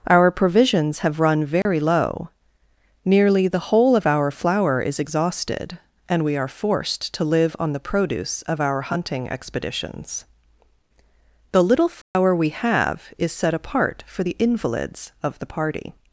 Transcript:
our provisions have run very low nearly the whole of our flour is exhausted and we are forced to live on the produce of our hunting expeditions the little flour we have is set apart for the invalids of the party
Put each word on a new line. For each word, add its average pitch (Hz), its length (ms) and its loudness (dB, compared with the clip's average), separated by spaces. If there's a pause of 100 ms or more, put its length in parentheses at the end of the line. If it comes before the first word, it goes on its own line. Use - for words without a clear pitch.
our 180 240 6
provisions 180 680 2
have 156 200 -2
run 156 260 4
very 170 340 0
low 156 520 0 (720)
nearly 196 420 4
the 175 220 -2
whole 240 260 6
of 185 120 2
our 147 240 2
flour 175 500 0
is - 180 -4
exhausted 156 760 -4 (320)
and 170 140 0
we 147 120 0
are 135 120 -2
forced - 680 -4
to - 100 -4
live 165 360 2
on 156 140 -2
the 143 60 -6
produce 170 680 -4
of 165 120 -4
our 139 220 -2
hunting 139 480 -6
expeditions - 960 -8 (1300)
the 185 120 4
little 269 260 4
flour 185 460 0
we 160 140 2
have 151 680 -2
is 165 120 -2
set 165 220 -2
apart - 540 -2
for - 160 -6
the 175 180 -4
invalids 175 720 -2 (100)
of 143 180 -6
the - 80 -10
party - 480 -6 (180)